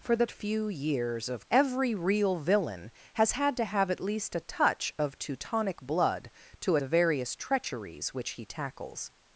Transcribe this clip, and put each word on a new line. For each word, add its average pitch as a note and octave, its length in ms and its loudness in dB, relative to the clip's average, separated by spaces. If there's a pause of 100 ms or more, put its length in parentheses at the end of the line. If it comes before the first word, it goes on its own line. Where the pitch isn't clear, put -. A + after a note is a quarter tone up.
"For A#3 140 2
the A3+ 160 4
few G#3+ 380 -2
years, B2+ 600 -2
of A#2 200 -6
every B3+ 420 4
real G3 440 2
villain C#3 560 0 (220)
has A3 180 4
had C#4 240 0
to A#3 80 0
have F#3+ 260 0
at F3+ 80 0
least G#3 380 -4
a D#3+ 100 -4
touch - 500 0
of D3 220 -2
Teutonic G3+ 640 -4
blood C#3 500 0 (300)
to E3+ 160 2
the C#3+ 100 2
various D#3 480 2
treacheries G#2 800 -4
which - 240 -4
he A2+ 80 -10
tackles. - 640 -8 (260)